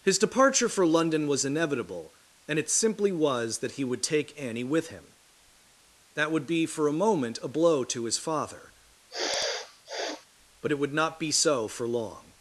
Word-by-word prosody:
His 195 -1 +5
departure 250 +3 +5
for 190 -4 +2
London 160 -2 +2
was 140 -1 +2
inevitable, 165 - -3 0.3
and - - -2
it - - -1
simply 205 -3 +3
was 130 -10 0
that - - -6
he 140 - -5
would 125 -2 -4
take 150 -1 -1
Annie 120 -2 -6
with 160 +5 -1
him. 100 -4 -17 1.1
That 150 +1 +1
would 160 -2 -1
be 165 -1 +1
for 155 -1 -1
a 145 - 0
moment 160 - +1
a - - -4
blow 160 -3 +3
to 120 -1 -3
his 115 0 +1
father, 155 +3 -6 1.9
but 150 - -2
it 145 - -1
would 145 0 -2
not 160 +1 0
be 160 -2 -3
so 145 -8 +4
for 120 +2 -6
long. 115 -4 -6
155 Hz, 175 wpm, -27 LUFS, 135-165 Hz, 1.9 s, His